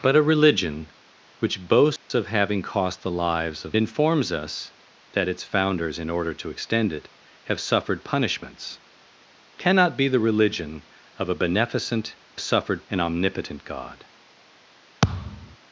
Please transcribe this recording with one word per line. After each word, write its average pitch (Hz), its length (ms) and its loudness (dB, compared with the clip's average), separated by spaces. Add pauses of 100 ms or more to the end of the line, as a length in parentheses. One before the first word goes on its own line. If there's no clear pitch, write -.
But 135 140 4
a 151 80 8
religion, 107 680 4 (460)
which 95 300 -4
boasts 135 480 2
of 110 120 0
having 101 360 0
cost 92 400 -2
the 92 80 -4
lives 82 520 -2
of 82 120 -6
informs 131 560 2
us, - 420 -6 (400)
that 101 140 0
its 90 160 -4
founders, 90 560 -2
in 82 100 -4
order 85 240 -2
to 80 160 -10
extend 107 440 -2
it, 73 160 -10 (340)
have 98 160 -4
suffered - 460 0
punishments, - 760 -4 (760)
cannot 180 400 2
be 135 100 2
the 127 140 2
religion 107 600 2 (360)
of 90 80 -2
a 90 80 0
beneficent, 107 800 0 (240)
suffered 98 500 -2
and 98 100 -2
omnipotent 85 640 -2
God. 65 420 -12 (1700)